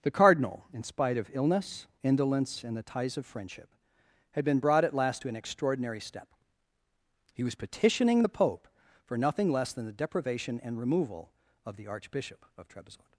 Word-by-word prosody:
The 145 - +1
Cardinal, 175 -6 +6
in 115 -3 -9
spite 125 -1 -1
of 110 -4 -4
illness, 175 +8 0 0.2
indolence, 135 -1 +1
and 115 -1 -6
the 110 - -8
ties 125 +3 -5
of 145 - -6
friendship, 100 -9 -13 0.6
had 145 -1 -2
been 145 -2 +4
brought 150 +4 +5
at - - -2
last 130 -2 0
to 135 - -6
an 115 - -6
extraordinary 120 -1 -3
step - - -13 1.0
he 120 - -6
was 120 -2 -2
petitioning 235 - +3
the 220 - +4
Pope - - 0 0.4
for 120 - -6
nothing 150 +9 +2
less 130 -2 -1
than 120 -4 -8
the 110 - -11
deprivation 125 - -4
and 120 -1 -7
removal 125 - -2 0.3
of 115 -3 -10
the 105 0 -16
Archbishop 105 +6 -9
of - - -19
Trebizond. - - -20
130 Hz, 175 wpm, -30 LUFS, 120-150 Hz, 1.0 s, Cardinal